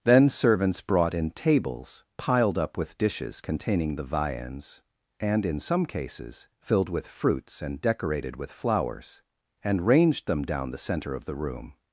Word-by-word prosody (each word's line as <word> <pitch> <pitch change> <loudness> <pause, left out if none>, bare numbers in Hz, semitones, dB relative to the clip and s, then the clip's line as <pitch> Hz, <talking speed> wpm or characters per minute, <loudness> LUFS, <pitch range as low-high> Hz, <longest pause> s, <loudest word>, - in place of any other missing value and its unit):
Then 130 +4 +9
servants 100 -8 +3
brought 85 -3 +2
in 80 -2 -1
tables, 85 - 0
piled 120 -7 +2
up - - -2
with - - -5
dishes 105 -1 -2
containing 80 -3 -2
the 75 - -6
viands, 70 -2 -5 0.4
and 105 -1 +1
in 80 -4 -1
some 175 - +1
cases 70 - -8
filled 95 -2 +2
with - - -4
fruits 65 - -2
and 70 -1 -6
decorated 75 -10 -1
with - - -9
flowers, - - -3 0.4
and 100 -4 0
ranged 155 +6 +6
them 75 -4 0
down 65 -3 -4
the 65 - -8
center 65 0 -4
of 65 - -9
the - - -6
room. 70 -4 -7
85 Hz, 160 wpm, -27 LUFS, 70-110 Hz, 0.4 s, Then